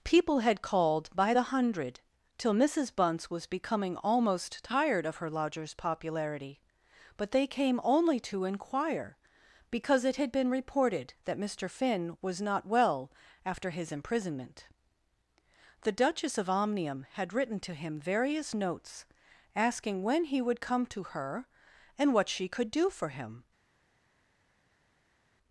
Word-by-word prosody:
People 330 -4 +6
had 230 -5 +3
called 155 -6 +2
by 195 +5 +4
the 250 +1 +6
hundred, 230 - -1 0.4
till 230 -4 +2
Missus 285 +3 +3
Bunce 170 -5 +1
was 170 -1 -6
becoming 185 -1 -2
almost 205 -4 +1
tired 260 - +2
of 160 - -4
her 165 - -5
lodger's 155 0 -4
popularity; 155 -4 -4 0.6
but 205 -1 -5
they 265 +1 +4
came 260 -3 +1
only 310 +4 +5
to 195 -3 -3
inquire, 265 +10 -3 0.5
because 255 +3 +3
it 260 -1 +3
had 280 -1 0
been 265 -2 +2
reported 255 - 0
that 180 - -3
Mister 195 -1 -4
Finn 185 -7 -1
was 185 0 -3
not 205 -1 0
well 195 - +3 0.3
after 185 0 -4
his 170 -2 -6
imprisonment. 150 - -5 1.1
The 220 - +1
Duchess 270 - +1
of 205 -4 -1
Omnium 185 -9 0
had 190 -1 -5
written 245 -5 0
to 180 - -8
him 155 0 -7
various 250 - 0
notes, 190 -8 -4 0.5
asking 215 -3 0
when 295 +11 +3
he 275 -4 0
would 240 -1 0
come 250 0 0
to 200 -4 -8
her, 190 - -7 0.5
and 285 0 +5
what 200 -4 +5
she 185 -1 -2
could 240 +1 -2
do 325 - +3
for 175 - -5
him. 125 -5 -11
205 Hz, 145 wpm, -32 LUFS, 170-255 Hz, 1.1 s, People